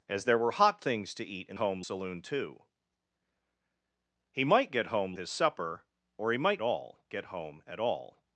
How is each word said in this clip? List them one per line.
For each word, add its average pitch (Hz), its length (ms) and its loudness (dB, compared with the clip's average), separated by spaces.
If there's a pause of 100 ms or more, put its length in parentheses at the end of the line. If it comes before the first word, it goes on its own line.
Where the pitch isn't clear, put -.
As 98 180 -2
there 117 120 6
were 117 140 4
hot 208 300 6
things 113 340 -2
to 113 100 -6
eat 92 240 -10
in 95 100 -10
home 98 260 0
saloon 92 400 -6
too, 101 420 -6 (1700)
he 131 120 0
might 220 280 6
get 113 160 0
home 98 260 0
his 90 180 -8
supper, 90 540 -2 (320)
or 110 140 0
he 117 60 2
might 185 240 0
all 98 480 -4
get 101 160 -6
home 80 400 -10
at 90 140 -12
all. 82 420 -2 (140)